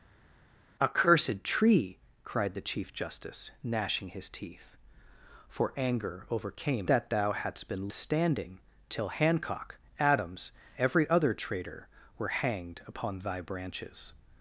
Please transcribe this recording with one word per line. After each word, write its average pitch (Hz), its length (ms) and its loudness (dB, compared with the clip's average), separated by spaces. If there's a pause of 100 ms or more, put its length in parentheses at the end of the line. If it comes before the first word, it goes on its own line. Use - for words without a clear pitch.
(800)
"Accursed 139 600 4
tree!" 170 560 4 (260)
cried 101 300 0
the 101 80 -6
chief - 300 -4
justice, - 580 -6 (140)
gnashing 104 460 -2
his 95 200 -6
teeth: - 460 -10 (720)
for - 280 0
anger 107 540 -2
overcame 110 580 -2
that 123 220 4
thou 104 220 2
hadst - 380 -4
been 98 240 -4
standing, 139 680 0 (300)
till 104 220 -2
Hancock, - 680 0 (220)
Adams, 117 500 2 (240)
every 143 340 2
other 160 260 4
traitor, 87 540 -6 (300)
were 107 100 -2
hanged 90 580 -2
upon 98 340 -6
thy 92 200 -4
branches! 92 720 -8 (280)